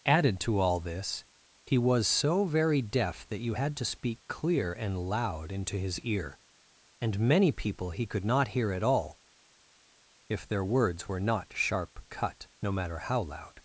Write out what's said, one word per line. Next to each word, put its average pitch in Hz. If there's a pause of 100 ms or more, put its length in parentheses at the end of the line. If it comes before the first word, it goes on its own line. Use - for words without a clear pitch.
Added 139
to 110
all 90
this 87 (420)
he 131
was 120
so 180
very 156
deaf 110
that 104
you 117
had 131
to 123
speak -
clear 131
and 98
loud 90
into 98
his 95
ear; 101 (640)
and 107
many 151
people 90
he 107
could 98
not 117
hear 113
at 92
all, 110 (1080)
if -
their 101
words 101
were 95
not 104
sharp -
cut, - (160)
no 101
matter 90
how 123
loud. 76